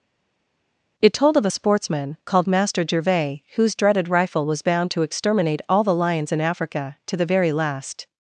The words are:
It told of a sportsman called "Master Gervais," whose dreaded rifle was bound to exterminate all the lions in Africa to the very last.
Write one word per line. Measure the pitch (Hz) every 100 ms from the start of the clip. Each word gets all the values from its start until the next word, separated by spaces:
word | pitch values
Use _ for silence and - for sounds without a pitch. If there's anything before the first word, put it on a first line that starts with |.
| _ _ _ _ _ _ _ _ _ _
It | 214
told | - 285 311
of | 202
a |
sportsman | - 208 208 - 151 139 156
called | - 185 180
"Master | 185 196 - 170
Gervais," | 165 160 180 143 143 _ -
whose | 220 -
dreaded | 208 202 170
rifle | 175 180 165 147
was | 156
bound | - 175 175
to | 175
exterminate | 156 - 208 214 160 151 -
all | 190
the | 208 170
lions | 175 165 151
in | 156
Africa | 160 175 160 151 135 143 -
to | 175
the | 170
very | 190 175
last. | 151 156 135 - - - _